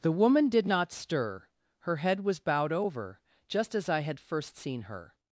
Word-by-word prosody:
The 165 - +3
woman 255 - +6
did 230 -3 +4
not 180 -3 +2
stir; 115 - -4 0.3
her 170 -1 -2
head 185 +5 +1
was 200 -4 -1
bowed 150 0 +1
over, 120 - -4 0.3
just 220 +2 -2
as 200 -4 -2
I 155 -2 +3
had 150 -2 -5
first 155 -2 -6
seen 130 -5 -7
her. 95 -5 -14
165 Hz, 190 wpm, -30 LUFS, 140-200 Hz, 0.3 s, woman